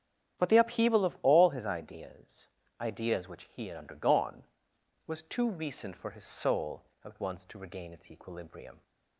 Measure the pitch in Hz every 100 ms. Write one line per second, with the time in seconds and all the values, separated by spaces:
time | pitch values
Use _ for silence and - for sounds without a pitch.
0 | _ _ _ _ 180 226 226 - 233 220
1 | 185 - 131 156 180 143 104 85 78 82
2 | 71 69 - - - _ _ _ 117 104
3 | 113 104 90 87 - - 104 82 76 73
4 | 123 143 60 50 - _ _ _ _ _
5 | - 160 - - 240 170 156 - 101 -
6 | 107 104 - - 139 104 76 71 _ _
7 | 110 - 98 87 - 101 92 98 85 85
8 | - 80 - 87 82 85 64 60 _ _
9 | _